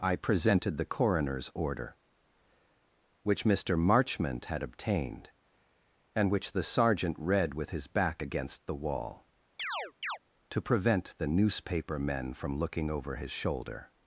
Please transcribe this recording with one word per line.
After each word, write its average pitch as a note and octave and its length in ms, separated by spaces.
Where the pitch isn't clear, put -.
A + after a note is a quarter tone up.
I F#2 120
presented F#2+ 600
the D#2 80
coroner's D2 680
order C#2 420
which G#2 220
Mister G2 320
Marchmont E2+ 680
had C#2 180
obtained, B1+ 680
and G2+ 160
which G2 220
the F#2+ 100
sergeant G#2 560
read E2+ 340
with D2 160
his D#2 160
back F2 380
against C#2 440
the D#2+ 100
wall, C#2 520
to - 120
prevent G2+ 560
the D#2+ 80
newspaper E2+ 720
men C#2 340
from C#2 280
looking D#2 320
over C#2 240
his C#2 160
shoulder. A1+ 580